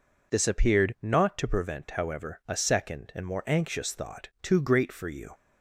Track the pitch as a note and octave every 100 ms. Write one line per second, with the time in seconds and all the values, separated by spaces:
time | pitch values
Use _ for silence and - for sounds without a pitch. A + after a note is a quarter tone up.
0 | _ _ _ A2 - - A#2 G2+ G2 -
1 | G#2+ C3+ G3 - B2+ G2+ F2+ C#2+ - -
2 | E2+ D#2 D#2+ - - F#2 - G#2 - D2
3 | - - F2+ F#2 - D#3 D#3 - - -
4 | A#1+ - - _ - F#3 B2+ B2+ - -
5 | F2 C#2+ G#1 - _ _